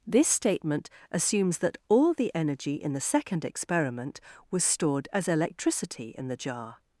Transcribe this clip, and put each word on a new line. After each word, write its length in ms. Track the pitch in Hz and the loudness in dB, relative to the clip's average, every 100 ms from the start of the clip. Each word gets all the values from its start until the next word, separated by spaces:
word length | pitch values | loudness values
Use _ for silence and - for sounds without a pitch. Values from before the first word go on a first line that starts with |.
This 220 | - 220 330 | 4 4 4
statement 600 | - 220 185 156 147 - - - | 2 2 0 0 -2 -4 -20 -6
assumes 480 | 180 - 208 185 165 | -2 0 2 2 2
that 180 | - - _ | -2 -4 _
all 280 | 220 320 | 6 6
the 160 | 320 240 | 2 0
energy 400 | 165 151 139 147 | 0 0 -2 -4
in 200 | 143 151 | -4 -4
the 80 | 139 | -2
second 440 | - 294 - 175 | 0 0 0 -4
experiment 760 | - - - 170 139 120 131 - - - - | -2 -8 0 2 2 -2 -8 -10 -20 -20 -4
was 140 | 180 | 0
stored 440 | - - 160 139 - | 2 2 2 0 -2
as 140 | 202 185 | -2 0
electricity 880 | 160 165 - 330 - 190 - 113 - | 2 0 0 -2 -2 -6 -8 -12 -8
in 100 | 131 | -6
the 100 | 123 | -6
jar. 440 | 139 120 113 113 _ _ | -6 -8 -10 -14 _ _